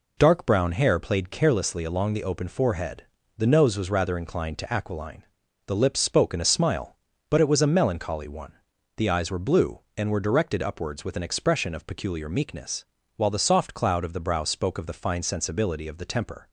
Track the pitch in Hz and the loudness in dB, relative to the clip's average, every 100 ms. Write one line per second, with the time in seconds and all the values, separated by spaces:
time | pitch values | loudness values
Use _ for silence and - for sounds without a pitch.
0 | _ _ 147 175 - 101 87 90 139 87 | _ _ 6 6 4 2 2 2 2 2
1 | - 101 92 - 156 107 85 87 82 87 | 0 -2 -2 0 2 2 0 -4 -2 0
2 | 104 107 95 90 90 - 127 87 85 - | 0 -2 -4 -4 -6 0 0 0 -4 -8
3 | _ _ _ - 113 156 139 98 90 98 | _ _ _ -2 4 6 4 2 -2 0
4 | 92 87 82 90 80 78 - 117 - 80 | 0 -2 -4 -4 -4 -6 -4 -6 -4 -10
5 | 78 76 _ _ _ _ - 101 135 - | -10 -14 _ _ _ _ -6 0 2 2
6 | - 156 120 90 85 - 165 78 - _ | 2 4 2 0 0 2 0 -2 -6 _
7 | _ _ _ 151 147 143 143 180 127 82 | _ _ _ 2 4 4 4 4 2 -2
8 | - 78 76 73 71 _ _ _ _ - | -6 -6 -8 -12 -14 _ _ _ _ -2
9 | 107 87 85 92 92 175 78 58 _ - | 0 2 0 -4 2 4 2 -2 _ -6
10 | 107 104 101 131 170 95 - - 78 73 | -2 0 2 2 0 -2 -4 -4 -8 -6
11 | 95 87 85 - - 160 90 80 - 87 | -8 -6 -6 -2 0 0 -2 -6 -10 -6
12 | 104 82 76 101 147 71 - - _ _ | -4 -4 -4 -4 -4 -8 -10 -12 _ _
13 | _ - 104 101 - 185 - - 107 87 | _ -2 0 0 2 2 2 -2 0 0
14 | 85 87 85 82 78 - 98 - 80 - | -2 -6 -2 -2 -2 -2 -2 -2 -8 -6
15 | 101 87 85 87 - 85 104 78 78 76 | -4 -2 -4 -4 -4 -2 -2 -4 -8 -10
16 | 90 120 107 - - | -6 -4 -4 -10 -14